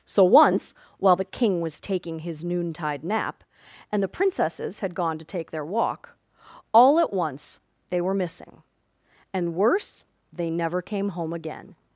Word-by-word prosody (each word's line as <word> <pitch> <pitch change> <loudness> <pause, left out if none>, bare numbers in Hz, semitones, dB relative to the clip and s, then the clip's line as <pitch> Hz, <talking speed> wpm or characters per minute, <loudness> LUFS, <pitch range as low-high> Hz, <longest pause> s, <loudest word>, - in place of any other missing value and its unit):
So 195 - +4
once, 195 +12 +6 0.2
while 190 -2 +6
the 190 +2 -3
king 190 -2 0
was 160 -2 -5
taking 175 -4 -4
his 165 -1 -8
noontide 170 -4 -3
nap, 210 +6 -3 0.5
and 210 -1 +1
the 195 - +1
Princesses 390 - -2
had 190 -4 -4
gone 165 -3 -1
to 160 - -14
take 165 -1 -6
their 155 -2 -5
walk, 230 - -3 0.6
all 260 +8 +8
at 335 - +2
once 155 -7 -4 0.3
they 180 0 0
were 185 +2 0
missing, 185 -4 -6 0.7
and 175 -3 -2
worse, 230 - +1 0.3
they 170 -1 -4
never 170 +2 -1
came 200 +2 -3
home 170 -3 -5
again. 170 +3 -9
180 Hz, 160 wpm, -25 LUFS, 165-200 Hz, 0.7 s, all